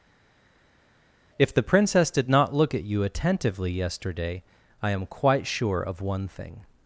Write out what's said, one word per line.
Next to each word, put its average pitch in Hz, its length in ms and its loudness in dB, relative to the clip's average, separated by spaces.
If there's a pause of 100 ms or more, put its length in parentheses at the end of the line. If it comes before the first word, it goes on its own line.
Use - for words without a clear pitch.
(1400)
If - 160 4
the 123 80 4
princess 190 480 4
did 127 180 0
not 135 260 4
look 147 200 2
at 104 100 -4
you 104 200 0
attentively 98 680 -2
yesterday, 90 720 -4 (380)
I 107 80 -2
am 95 160 -2
quite - 420 0
sure 95 340 -2
of 90 200 -8
one 95 260 -4
thing." 90 360 -14 (220)